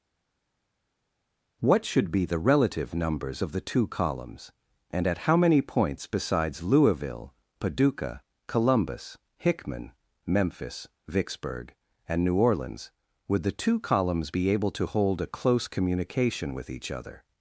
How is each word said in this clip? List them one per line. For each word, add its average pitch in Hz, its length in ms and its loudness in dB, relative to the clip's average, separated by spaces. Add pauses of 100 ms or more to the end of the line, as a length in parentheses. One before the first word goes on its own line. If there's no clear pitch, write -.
(1600)
What 165 220 4
should 104 260 2
be 90 140 2
the 82 140 0
relative 95 560 2
numbers 78 480 -2
of 80 100 -2
the 92 80 -2
two 120 280 0
columns, 64 600 -4 (440)
and 87 120 0
at 90 220 0
how 160 80 4
many 170 240 6
points 87 480 -2
besides 80 560 -2
Louisville, 73 680 2 (260)
Paducah, 78 640 0 (260)
Columbus, 113 680 0 (200)
Hickman, 62 540 -4 (340)
Memphis, 90 640 -2 (180)
Vicksburg, 65 680 -4 (340)
and 85 160 2
New 90 120 2
Orleans 80 560 0 (360)
would 95 160 2
the 98 80 0
two 226 260 0
columns 90 520 0
be 90 220 0
able 104 200 2
to 92 160 -2
hold 98 340 0
a 87 60 -2
close 123 420 -2
communication 90 840 -2
with 65 160 -8
each 65 220 -10
other - 320 -10 (180)